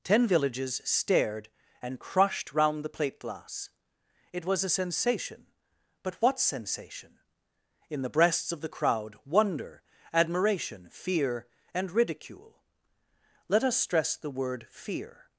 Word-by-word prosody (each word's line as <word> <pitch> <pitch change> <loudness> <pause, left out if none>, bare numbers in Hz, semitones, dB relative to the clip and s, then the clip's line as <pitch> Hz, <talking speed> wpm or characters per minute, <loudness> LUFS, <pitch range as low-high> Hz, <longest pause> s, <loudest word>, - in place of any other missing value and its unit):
Ten 225 +6 +5
villages 135 - +1
stared 110 0 +2 0.3
and 125 0 -7
crushed 190 -6 +1
round 155 0 +3
the 155 - -7
plate 145 -3 -2
glass. - - -8 0.6
It 180 -2 -5
was 190 0 +2
a 190 - -2
sensation: 185 +7 0 0.5
but 185 -1 -5
what 260 +3 +3
sensation! 120 - -2 0.7
In 150 -3 -5
the 130 - -2
breasts 165 +4 +4
of 170 -3 -6
the 160 - -7
crowd, 110 -1 0
wonder, 190 +2 +1 0.3
admiration, 170 - +1
fear, 135 -10 -2 0.3
and 185 0 -2
ridicule. 235 - -2 0.9
Let 215 +5 +4
us 260 -3 +3
stress 160 -3 +2
the 150 - -7
word 130 -3 -4
fear. - - -8
160 Hz, 130 wpm, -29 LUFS, 130-190 Hz, 0.9 s, Ten